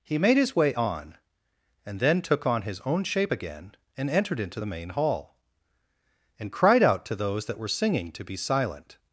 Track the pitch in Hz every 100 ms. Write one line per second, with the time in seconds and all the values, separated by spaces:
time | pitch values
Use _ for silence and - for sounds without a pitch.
0 | _ 151 196 262 269 - 147 120 113 82
1 | 76 - _ _ _ _ _ _ - 98
2 | 131 180 175 190 139 117 98 95 127 170
3 | 196 196 196 - 85 76 92 _ _ -
4 | 139 165 202 123 95 - 107 85 87 101
5 | 151 90 - _ _ _ _ _ _ _
6 | _ _ _ _ 104 - 190 247 170 95
7 | - 98 101 104 - 107 110 - 214 147
8 | 85 - 95 95 - 135 117 71 - -
9 | _